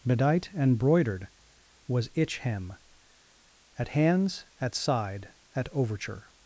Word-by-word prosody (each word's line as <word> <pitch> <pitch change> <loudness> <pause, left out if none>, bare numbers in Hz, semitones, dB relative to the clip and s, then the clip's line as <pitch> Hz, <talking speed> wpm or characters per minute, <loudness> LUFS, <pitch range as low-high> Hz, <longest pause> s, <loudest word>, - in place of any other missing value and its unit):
Bedight 135 +8 +3
and 135 -5 +4
broidered 120 - +3 0.6
was 125 -1 0
itch 160 -1 0
hem. 100 -7 -5 1.0
At 120 - -4
hands, 180 +5 +2 0.2
at 125 -3 -3
side, 105 -7 -1 0.3
at 130 -2 -3
overture. 115 -7 -3
125 Hz, 110 wpm, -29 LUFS, 110-150 Hz, 1.0 s, and